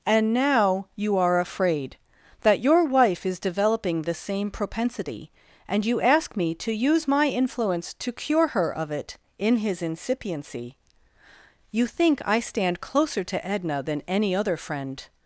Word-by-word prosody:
And 220 +1 +3
now 215 -8 +3
you 205 -1 0
are 180 -1 +3
afraid 170 -6 -1 0.4
that 210 -3 +5
your 315 +8 +5
wife 255 - +3
is 185 -2 -2
developing 195 -2 0
the 170 +2 -3
same 200 +4 -4
propensity, 225 +4 -5 0.4
and 210 +1 0
you 235 +1 +1
ask 300 +3 +4
me 170 -5 -1
to 225 +7 -4
use 290 +8 +2
my 285 +2 +4
influence 235 -9 -1
to 245 - -4
cure 310 +7 +2
her 185 - 0
of 160 -1 -5
it 150 - -7 0.2
in 220 +5 +3
his 205 -5 -3
incipiency. 165 - -6 1.0
You 235 +3 +2
think 310 +3 +2
I 210 +3 +3
stand 190 -6 -2
closer 285 -8 0
to 185 0 -5
Edna 170 -8 -3
than 150 +1 -4
any 195 +1 +1
other 200 -2 0
friend. 140 -4 -8
205 Hz, 155 wpm, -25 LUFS, 175-240 Hz, 1.0 s, that